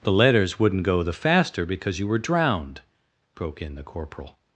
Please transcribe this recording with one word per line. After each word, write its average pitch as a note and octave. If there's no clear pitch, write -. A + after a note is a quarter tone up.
"The G#2
letters G#2
wouldn't G2
go F2+
the E2+
faster D#3+
because F#2
you G2+
were A2
drowned," A2+
broke D#2+
in D2+
the C#2+
Corporal. D2